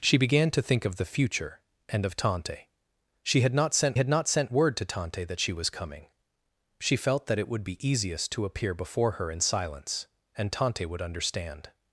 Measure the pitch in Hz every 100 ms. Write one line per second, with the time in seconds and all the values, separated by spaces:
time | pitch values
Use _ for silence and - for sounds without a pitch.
0 | - 139 127 143 160 143 - 123 101 90
1 | 92 - 135 - 76 - _ _ - 107
2 | 98 - 110 90 - 73 - _ _ _
3 | _ _ - 139 127 135 156 - 143 127
4 | 131 151 156 156 135 123 160 117 95 101
5 | 85 95 87 90 - 85 82 - 85 73
6 | - _ _ _ _ _ _ _ - 135
7 | 135 139 - 104 101 113 95 90 135 131
8 | 98 80 - - 101 - 104 87 - -
9 | 117 - 85 82 - 104 87 71 - -
10 | - _ _ - 104 - 131 - 85 85
11 | 87 85 - 98 85 78 - _ _